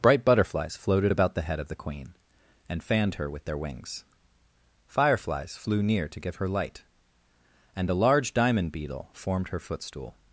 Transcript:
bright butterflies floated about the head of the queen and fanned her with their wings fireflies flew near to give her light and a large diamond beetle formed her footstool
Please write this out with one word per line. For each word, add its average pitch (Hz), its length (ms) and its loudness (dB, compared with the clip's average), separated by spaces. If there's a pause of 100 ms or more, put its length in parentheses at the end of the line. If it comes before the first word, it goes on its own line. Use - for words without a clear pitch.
bright 127 240 6
butterflies 90 500 4
floated 98 380 2
about 92 240 2
the 85 80 -2
head 78 160 -4
of 73 80 -6
the - 80 -8
queen 73 400 -10 (540)
and 85 160 -4
fanned 107 300 2
her 71 140 -4
with 73 160 -10
their 76 120 -4
wings - 480 -8 (840)
fireflies 95 720 0
flew 104 260 0
near 104 240 2
to - 140 -12
give 90 160 -6
her 95 120 -2
light 95 360 -4 (920)
and 92 160 -2
a 90 40 2
large 127 380 2
diamond 117 380 2
beetle 73 420 -8
formed 92 360 -4
her 90 100 -6
footstool - 600 -10 (140)